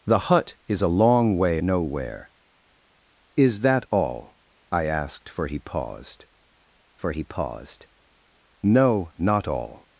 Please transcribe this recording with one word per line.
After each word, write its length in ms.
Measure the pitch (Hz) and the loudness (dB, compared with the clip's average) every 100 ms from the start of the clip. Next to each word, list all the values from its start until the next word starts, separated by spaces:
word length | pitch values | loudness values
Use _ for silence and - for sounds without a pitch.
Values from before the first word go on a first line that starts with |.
The 140 | - 107 | 2 0
hut 360 | - 180 - - - | 4 2 2 -16 -6
is 140 | 101 | -2
a 60 | 90 | 2
long 500 | 90 113 123 113 90 | 4 6 6 2 2
way 240 | 90 80 | 2 0
know 200 | 90 92 | 0 0
where." 500 | 80 69 62 52 - _ _ _ _ _ _ _ _ _ _ - | -2 -4 -8 -10 -18 _ _ _ _ _ _ _ _ _ _ 2
"Is 240 | 131 104 | 2 4
that 240 | 127 131 - | 2 0 0
all?" 460 | 101 71 60 55 _ _ _ _ | 0 0 -4 -14 _ _ _ _
I 140 | 87 | -2
asked, 440 | 78 78 73 - - | 0 -2 -4 -10 -12
for 180 | - 73 | -8 -6
he 120 | 71 | -6
paused 680 | - 80 58 52 - - - _ _ _ _ _ _ _ | -6 -8 -8 -12 -16 -20 -20 _ _ _ _ _ _ _
for 160 | 90 | -6
he 120 | 78 | -6
paused. 640 | 76 - 67 55 64 - - _ _ _ _ _ _ _ | -8 -6 -6 -8 -16 -20 -20 _ _ _ _ _ _ _
"No, 480 | 101 117 131 107 82 - | 2 4 4 2 -4 -4
not 300 | 92 104 - | 0 0 -2
all. 400 | 65 57 57 _ | -6 -8 -14 _